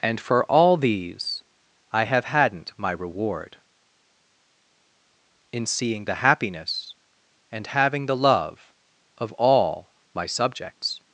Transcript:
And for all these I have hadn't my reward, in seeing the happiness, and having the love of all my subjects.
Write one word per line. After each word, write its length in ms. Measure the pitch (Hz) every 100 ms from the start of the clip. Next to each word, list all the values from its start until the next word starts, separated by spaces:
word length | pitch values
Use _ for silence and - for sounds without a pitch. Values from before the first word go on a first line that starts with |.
And 180 | 113 113
for 240 | - 123
all 320 | - 147 175 175
these 640 | 131 104 87 - - - _ _ _ _ _
I 140 | 110
have 220 | 110 127 120
hadn't 460 | 147 127 90 85 -
my 140 | 98
reward, 680 | 87 90 87 107 85 82 - _ _ _ _ _ _ _ _ _ _ _ _ _ _ _ _ _ _ _
in 140 | 120 113
seeing 380 | - 120 107
the 120 | 101 92
happiness, 800 | 127 151 107 82 80 - - - _ _ _ _ _
and 140 | 110 104
having 400 | 139 135 143 135
the 100 | 131
love 560 | 139 110 80 82 _ _ _ _ _ _
of 140 | 113
all 560 | - 127 135 87 80 - _ _
my 120 | 87 87
subjects. 760 | - 123 - 90 _ - - _